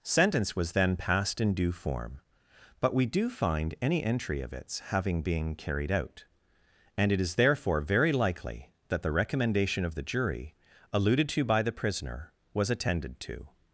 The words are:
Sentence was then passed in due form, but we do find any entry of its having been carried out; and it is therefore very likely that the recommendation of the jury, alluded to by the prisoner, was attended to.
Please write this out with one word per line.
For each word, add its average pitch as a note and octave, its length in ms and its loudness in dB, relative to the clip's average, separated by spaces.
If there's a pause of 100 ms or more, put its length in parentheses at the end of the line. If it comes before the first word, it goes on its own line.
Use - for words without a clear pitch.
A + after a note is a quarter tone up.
Sentence D#3+ 520 2
was F2 160 0
then F#2 260 4
passed F#2+ 420 0
in G#2 140 2
due F2+ 180 2
form, B1+ 500 -6 (580)
but C3 140 0
we C3 120 2
do G3+ 240 0
find D#2+ 520 0
any D#3 220 0
entry G#2+ 380 -2
of C2 120 -8
its - 260 -10
having F#2 420 -2
been D#2+ 340 -2
carried D2 360 -4
out; - 340 -4 (720)
and G2+ 160 4
it F#2+ 80 2
is F2+ 160 0
therefore A#2 440 4
very G#2 320 2
likely F2+ 580 -2 (180)
that F2+ 140 -2
the D#2+ 100 0
recommendation G2+ 720 2
of E2+ 100 -4
the D2 80 -6
jury, D2+ 520 -4 (380)
alluded A#2 360 4
to C#3+ 160 0
by A2+ 180 2
the A2 100 0
prisoner, C#2+ 600 -6 (220)
was G#2 160 2
attended E2 500 -2
to. B1 280 -10 (260)